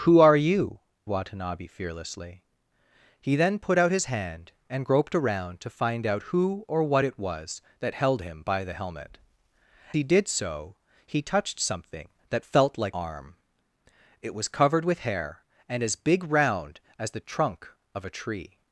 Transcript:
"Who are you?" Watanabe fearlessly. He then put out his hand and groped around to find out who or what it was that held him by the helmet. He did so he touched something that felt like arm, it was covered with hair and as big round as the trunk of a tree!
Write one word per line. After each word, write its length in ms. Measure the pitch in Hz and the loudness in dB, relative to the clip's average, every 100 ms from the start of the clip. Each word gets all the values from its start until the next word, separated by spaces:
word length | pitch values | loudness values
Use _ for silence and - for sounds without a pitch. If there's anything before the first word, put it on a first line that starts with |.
"Who 140 | 170 170 | 8 10
are 160 | 156 | 10
you?" 440 | 151 151 196 120 - _ _ | 8 2 0 -2 -6 _ _
Watanabe 640 | - 98 95 98 90 87 87 | -6 -6 -6 -8 -8 -8 -12
fearlessly. 760 | - 90 82 82 - 87 90 _ _ _ _ _ _ _ _ | -10 -10 -8 -12 -14 -16 -18 _ _ _ _ _ _ _ _
He 160 | - | -2
then 240 | 139 175 208 | 2 2 0
put 180 | - 180 | 0 2
out 140 | 175 | 4
his 140 | 190 | 2
hand 480 | 131 117 90 82 85 _ _ | -2 -4 -4 -10 -18 _ _
and 160 | 131 | -8
groped 280 | 131 135 151 | 2 2 4
around 460 | 180 127 98 90 87 | 0 0 -2 -6 -10
to 100 | 120 | -14
find 380 | - 117 117 110 | -4 -4 -2 -2
out 240 | 104 - | -4 -2
who 320 | 180 185 202 - | 0 0 -4 -4
or 160 | 160 | -2
what 200 | 156 139 | 2 2
it 140 | 135 - | 0 -2
was 420 | 95 80 80 - _ _ | -6 -6 -10 -16 _ _
that 160 | 120 - | -8 0
held 260 | 135 131 | 0 0
him 220 | 87 80 | -6 -8
by 200 | 78 95 | -4 -4
the 100 | 92 | -4
helmet. 440 | 87 92 78 71 - _ _ _ _ _ _ - | -8 -8 -10 -14 -20 _ _ _ _ _ _ -6
He 120 | 156 | -4
did 260 | 135 180 196 | 2 2 2
so 480 | - 95 76 78 - _ _ | -6 -4 -8 -12 -20 _ _
he 160 | _ 151 | _ -6
touched 380 | - 196 - - | 0 -2 -2 -6
something 480 | - 82 - 80 - _ _ | -6 -6 -8 -16 -16 _ _
that 160 | 117 | -6
felt 320 | - 147 139 - | 2 4 4 0
like 180 | 101 | -6
arm, 440 | 90 82 76 69 82 _ _ _ _ _ _ _ _ | -4 -8 -10 -16 _ _ _ _ _ _ _ _ _
it 140 | 113 | -10
was 140 | 104 - | -8 -8
covered 360 | - 143 165 | 4 4 4
with 140 | 170 175 | 0 -2
hair 420 | 127 95 73 - _ _ - | -2 -2 -4 -10 _ _ -8
and 140 | 123 | -4
as 140 | 117 | -2
big 280 | - 147 185 | -2 2 2
round 540 | 170 151 139 98 73 - _ - | 2 2 4 0 -6 -18 _ -8
as 100 | 113 | -8
the 180 | 110 - | -8 -8
trunk 400 | - 147 87 - _ _ | -2 -2 -2 -20 _ _
of 100 | 101 | -10
a 60 | 95 | -10
tree! 480 | - - 104 - _ _ | -10 -8 -8 -10 _ _